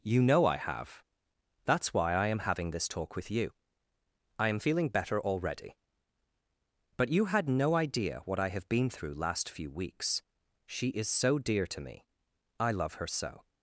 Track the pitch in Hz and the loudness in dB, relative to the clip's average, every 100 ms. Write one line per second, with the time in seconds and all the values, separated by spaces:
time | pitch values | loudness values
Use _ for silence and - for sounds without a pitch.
0 | 107 123 127 156 123 69 - 60 60 - | 4 4 6 6 6 2 -4 -6 -8 -16
1 | _ _ _ _ _ _ - 160 - 104 | _ _ _ _ _ _ 0 0 2 0
2 | 85 90 104 110 101 90 85 82 - - | 2 2 2 0 -2 -2 -2 -4 -4 -6
3 | 80 - - 110 98 _ _ _ _ _ | -6 -8 -4 -4 -4 _ _ _ _ _
4 | _ _ _ - 110 107 147 160 156 101 | _ _ _ -2 0 2 0 0 0 0
5 | 90 107 101 95 85 71 50 - _ _ | 0 0 0 0 -2 -4 -10 -18 _ _
6 | _ _ _ _ _ _ _ _ _ - | _ _ _ _ _ _ _ _ _ -2
7 | 123 170 208 208 156 131 143 165 156 127 | 2 4 4 2 2 2 4 2 0 0
8 | 92 62 - 95 95 95 - 117 127 - | -2 -4 -4 -2 0 -2 0 2 2 -2
9 | 76 71 82 82 - - 76 73 90 _ | -8 -4 -4 -2 -6 -8 -8 -6 -8 _
10 | - - _ _ _ _ - - 127 104 | -4 -4 _ _ _ _ -14 -4 -4 -2
11 | 107 - 127 147 120 104 90 - 65 - | -4 0 2 0 2 0 0 -6 -10 -14
12 | _ _ _ _ _ _ 117 101 78 - | _ _ _ _ _ _ 0 0 -2 -4
13 | 82 - - - _ _ | -6 -4 -6 -10 _ _